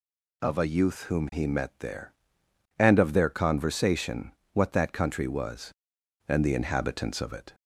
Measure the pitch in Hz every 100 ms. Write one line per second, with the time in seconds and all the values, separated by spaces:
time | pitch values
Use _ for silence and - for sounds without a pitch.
0 | _ _ _ _ 85 76 80 82 92 -
1 | - 87 73 85 73 71 67 _ 60 50
2 | - _ _ _ _ _ _ - 110 104
3 | 85 85 78 - 82 76 78 - 104 85
4 | - 58 - _ _ 101 95 95 80 -
5 | 80 - 65 69 57 60 - _ _ _
6 | _ _ - 73 76 64 60 67 - -
7 | 57 - 58 55 - _